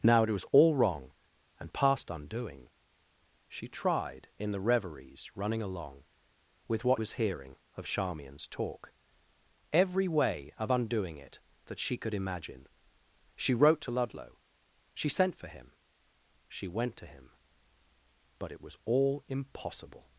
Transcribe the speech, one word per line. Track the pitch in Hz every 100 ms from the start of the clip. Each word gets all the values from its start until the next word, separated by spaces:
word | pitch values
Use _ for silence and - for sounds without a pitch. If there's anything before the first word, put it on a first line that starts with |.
Now | 117 117
it | 110
was | 101 -
all | 135 165
wrong, | 143 110 78 67 _ _ _ _ _
and | -
past | - 139 135 -
undoing. | 82 73 110 110 69 60 _ _ _ _ _ _ _ _
She | - 123
tried, | - 190 151 76 67 - _
in | 104
the | 101
reveries | 101 120 98 71 67 67 -
running | - 104 110
along | 101 92 73 67 - _ _ _ _ _ -
with | 113
what | 123 127
was | 110
hearing | - 110 78 67 65 _ -
of | 90
Charmian's | - 92 78 69 69 -
talk, | - 98 - - _ _ _ _ _ _ _ _
every | 160 185 180 185
way | 156 123 80 69 -
of | 110
undoing | 127 113 113 92 76
it | 67 - _ _ -
that | 101
she | - 123
could | 113
imagine: | 101 98 90 - 65 67 _ _ _ _ _ _ -
she | -
wrote | 120 147 160
to | -
Ludlow; | 123 120 73 60 - _ _ _ _ _
she | - 147
sent | - 185
for | - 78
him; | 73 64 _ _ _ _ _ _ _ _
she | - 92
went | 95 120 -
to | 82
him; | 71 64 _ _ _ _ _ _ _ _ _ _ _
but | 85
it | 73
was | 78 -
all | - 127 139 143 -
impossible. | 135 135 - - - 71 - -